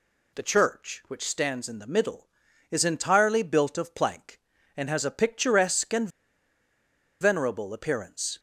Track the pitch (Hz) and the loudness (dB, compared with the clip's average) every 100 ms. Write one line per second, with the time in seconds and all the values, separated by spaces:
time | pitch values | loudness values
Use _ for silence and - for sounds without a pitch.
0 | _ _ _ - - 208 170 - - - | _ _ _ -10 0 2 2 0 -16 -16
1 | _ 131 - - 143 127 120 113 104 190 | _ -10 -8 -4 -2 -4 -8 -12 -2 0
2 | 226 - _ _ _ _ _ 160 170 156 | 0 -6 _ _ _ _ _ -2 0 -2
3 | 156 196 214 226 180 151 143 - 160 - | 4 4 6 2 2 2 2 -2 -8 -2
4 | 135 87 - - _ _ _ - 139 156 | -2 -2 -20 -20 _ _ _ -10 -4 -2
5 | 135 - 226 226 262 208 185 - - 226 | -4 0 -2 0 2 4 2 -2 -2 -2
6 | 214 _ _ _ _ _ _ _ _ _ | -4 _ _ _ _ _ _ _ _ _
7 | _ _ 202 185 127 107 98 107 156 127 | _ _ 0 2 0 -2 -8 -8 -4 -4
8 | 92 - - - | -6 -8 -8 -8